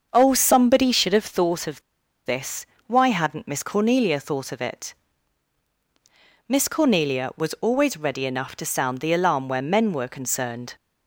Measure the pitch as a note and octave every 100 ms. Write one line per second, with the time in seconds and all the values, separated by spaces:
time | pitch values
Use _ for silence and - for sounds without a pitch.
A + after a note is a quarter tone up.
0 | _ A#3+ C4+ B3+ - C4 B3 C4 C4 A#3
1 | - G#3 - - F3 E3+ - C#3 _ _
2 | _ _ - B2 C3+ - - _ _ B3
3 | C4 F#3+ D#3 D#3 - C#3+ - G3+ G#3+ B3+
4 | A3 C#3+ - C#3 - C#3 A#2+ - - -
5 | _ _ _ _ _ _ _ _ _ _
6 | _ _ _ _ - C4+ - - D4+ F#3
7 | D3 C3 B2+ - D#3+ - A3 B3+ C#4+ D#3+
8 | D3+ C3+ C3+ B2+ C3+ - D#3+ - C3 B2+
9 | D#3+ E3+ F3+ C#3+ C3 C3 C#3+ G#3 A3 D#3
10 | B2 C#3 B2+ - B2 A#2+ B2 - _ _